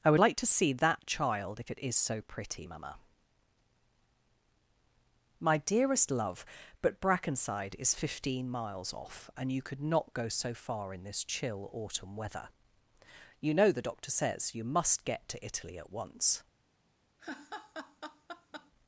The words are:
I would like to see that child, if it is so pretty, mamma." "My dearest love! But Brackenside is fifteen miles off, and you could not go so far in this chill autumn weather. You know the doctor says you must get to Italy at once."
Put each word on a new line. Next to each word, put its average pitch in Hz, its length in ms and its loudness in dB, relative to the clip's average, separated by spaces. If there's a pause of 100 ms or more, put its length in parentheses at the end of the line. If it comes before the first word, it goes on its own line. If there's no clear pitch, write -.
I 151 80 8
would 156 100 8
like 233 180 6
to 247 100 2
see 147 260 8
that 160 340 2
child, 107 520 -2
if - 120 -12
it - 100 -8
is 123 160 0
so 110 240 0
pretty, - 460 -10
mamma." 76 340 -12 (2500)
"My 160 180 4
dearest 247 520 2
love! 107 340 -2 (380)
But - 180 2
Brackenside 123 760 0
is - 160 2
fifteen 131 560 -4
miles 104 420 -6
off, - 440 -14
and 131 160 -2
you 131 100 -2
could 139 200 -10
not 156 320 0
go 117 140 -2
so 120 260 -4
far 104 380 -6
in 92 120 -10
this 101 200 -4
chill 101 480 -6
autumn 101 440 -6
weather. - 340 -8 (920)
You 151 140 0
know 196 180 8
the 123 100 -2
doctor - 280 -8
says - 440 0
you 113 100 -6
must 151 400 2
get - 240 -6
to - 160 -10
Italy 87 340 -10
at 80 140 -14
once." - 500 0 (2500)